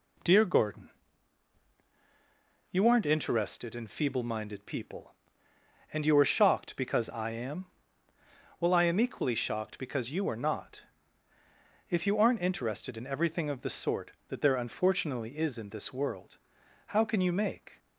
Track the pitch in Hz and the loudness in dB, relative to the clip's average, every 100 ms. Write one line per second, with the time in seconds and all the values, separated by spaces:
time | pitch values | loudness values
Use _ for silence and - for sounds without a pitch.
0 | _ _ - 196 202 147 107 107 92 _ | _ _ 6 6 6 4 2 -4 -20 _
1 | _ _ _ _ _ _ _ _ _ _ | _ _ _ _ _ _ _ _ _ _
2 | _ _ _ _ _ _ _ 180 220 240 | _ _ _ _ _ _ _ 2 4 4
3 | 156 156 - 117 101 - 117 120 110 - | 4 0 2 0 0 -4 -6 -8 -10 -2
4 | 147 127 120 113 104 101 - 131 104 90 | 0 0 -2 -4 -4 -10 -6 -8 -6 -12
5 | - _ _ _ _ _ _ _ _ 156 | -14 _ _ _ _ _ _ _ _ -2
6 | 151 147 143 - 202 123 - - 127 131 | 4 4 4 4 4 4 -4 -6 -2 0
7 | 110 117 110 117 127 170 190 _ _ _ | -2 -4 -6 -4 -6 -8 -10 _ _ _
8 | _ _ _ - - _ 170 180 175 175 | _ _ _ -20 -20 _ 2 4 4 2
9 | 247 - 135 113 - 110 107 - 127 139 | 0 0 0 0 -2 -2 -4 -8 -4 -4
10 | 117 160 185 113 147 110 - - - _ | -2 -2 -2 -2 -2 -2 -8 -20 -20 _
11 | _ _ _ _ _ _ _ _ _ 175 | _ _ _ _ _ _ _ _ _ -2
12 | 202 208 226 226 180 185 117 104 - 113 | 0 2 2 2 -2 0 -2 -2 -6 -8
13 | 131 135 165 - 151 135 135 - - 107 | -6 -2 -2 -2 -4 -4 -4 -2 -2 -2
14 | 90 _ _ 131 143 131 120 - 185 180 | -6 _ _ 0 2 2 -2 0 0 2
15 | 156 127 113 147 156 117 104 107 - 127 | -2 -4 -6 -4 -4 -4 -8 -8 -8 -4
16 | 139 95 98 - _ _ _ _ - 214 | -4 -4 -12 -20 _ _ _ _ -2 0
17 | 226 196 180 175 208 92 - - _ | 2 2 0 0 -2 -4 -16 -20 _